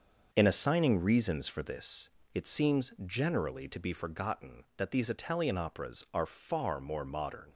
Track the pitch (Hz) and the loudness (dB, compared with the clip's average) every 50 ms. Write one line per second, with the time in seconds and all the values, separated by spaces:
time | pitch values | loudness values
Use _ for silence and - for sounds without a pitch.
0 | _ _ _ _ _ _ _ 117 104 101 - - - 139 156 175 165 135 110 87 | _ _ _ _ _ _ _ 6 8 8 6 4 2 4 4 4 6 4 4 4
1 | 85 101 117 120 110 95 80 73 67 - - - 73 - 64 67 - - - - | 4 4 4 4 4 2 -2 -2 -4 -6 -6 -6 -6 -6 -8 -6 -6 -4 -4 -6
2 | - - _ - - _ - 92 - - - - 151 147 143 139 123 - - - | -8 -10 _ -20 -20 _ -6 -4 -2 0 0 2 4 4 4 2 0 -2 -8 -10
3 | 95 90 - 120 143 175 170 113 80 71 65 67 67 - - 92 85 90 85 - | -10 -6 -2 0 0 2 2 0 0 -2 -4 -8 -10 -10 -10 -6 -4 -4 -4 -4
4 | - 85 80 - 95 107 - - - 65 60 58 - _ _ - 98 - - 131 | -6 -6 -4 -4 -4 -4 -4 -6 -8 -16 -16 -18 -20 _ _ -6 -4 0 0 0
5 | 117 113 110 - - - 165 175 170 135 98 90 85 78 _ - 71 64 60 - | 0 0 -4 -6 -2 -4 -2 0 2 0 0 0 -2 -4 _ -6 -8 -8 -8 -12
6 | - _ - 90 82 - - - - - 165 160 139 98 76 69 67 71 78 76 | -14 _ -2 -2 -2 -2 -4 -20 -6 -4 -2 0 0 0 -2 -2 -4 -4 -4 -4
7 | 139 135 71 76 76 69 - - 71 76 - | -4 -4 -4 -4 -4 -4 -6 -10 -16 -20 -20